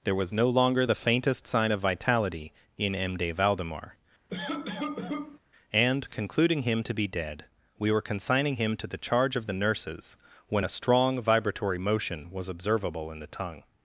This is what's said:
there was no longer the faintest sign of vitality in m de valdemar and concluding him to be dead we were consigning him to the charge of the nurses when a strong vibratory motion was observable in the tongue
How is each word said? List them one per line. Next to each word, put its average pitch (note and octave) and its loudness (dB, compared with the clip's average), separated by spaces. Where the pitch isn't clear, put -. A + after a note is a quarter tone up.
there G2 2
was F#2+ 0
no A2+ 4
longer B2+ 4
the A#2+ 2
faintest B2 2
sign A2 2
of G2+ 0
vitality F#2+ 0
in G2+ 0
m F#2 -2
de E2+ -2
valdemar F2+ 0
and B2+ 2
concluding D#3 0
him A2+ 0
to A2+ -4
be G#2 0
dead D#2 -6
we G#2+ 2
were G#2+ 2
consigning B2+ 0
him A2 0
to - -8
the - -8
charge C3 2
of A2 -2
the G2+ -4
nurses G2 -2
when G2+ 2
a F#2 0
strong B2+ 2
vibratory G#2 2
motion F2+ -2
was F#2 -6
observable F2 -2
in D#2 -10
the D2+ -10
tongue E2+ -8